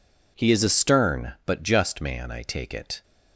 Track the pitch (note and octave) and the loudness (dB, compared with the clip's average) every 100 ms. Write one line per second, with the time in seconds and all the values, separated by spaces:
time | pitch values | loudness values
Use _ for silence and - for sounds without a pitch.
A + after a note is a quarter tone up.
0 | _ _ _ - A2+ A2 G#2 - - C#3 | _ _ _ 0 2 4 4 2 4 4
1 | G2+ C2+ A#1 - - F#2 D#2+ A2 F2+ - | 4 -2 -8 -10 -6 -4 2 2 2 -4
2 | D2 B1 B1 A#1 - - B1 - - - | -6 -6 -10 -10 -10 -8 -8 -10 -12 -14
3 | _ _ _ | _ _ _